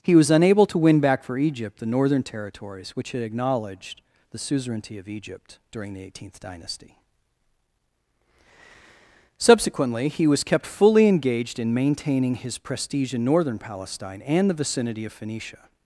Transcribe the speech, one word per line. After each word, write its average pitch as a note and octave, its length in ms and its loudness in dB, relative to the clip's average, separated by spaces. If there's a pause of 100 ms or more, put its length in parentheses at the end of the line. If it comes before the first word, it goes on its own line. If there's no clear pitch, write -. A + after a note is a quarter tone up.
He F3+ 120 4
was D3+ 160 8
unable F#3 340 6
to F#3 140 -4
win D#3 200 6
back C3+ 240 2
for B2 140 -8
Egypt C3 420 -4
the A#2 60 -10
northern C3 380 0
territories G2+ 680 -14
which - 200 -10
had B2+ 100 -8
acknowledged A2 800 -6 (300)
the A2+ 80 -14
suzerainty A#2+ 580 -6
of F#2+ 100 -16
Egypt G#2 520 -16 (120)
during G2+ 220 -12
the F#2+ 80 -14
Eighteenth F#2 380 -20
Dynasty. - 580 -16 (2500)
Subsequently C3+ 720 2
he D#3 180 -2
was D3 180 4
kept - 220 0
fully G#3+ 420 6
engaged C3 520 0
in A#2 140 0
maintaining C3 600 0
his A#2+ 220 -10
prestige C3+ 560 -6
in A#2+ 100 -2
northern C#3 360 0
Palestine F#2+ 640 -14
and F3+ 260 2
the F3+ 60 -2
vicinity A#2 500 -4
of G#2+ 80 -12
Phoenicia. A2 460 -12 (260)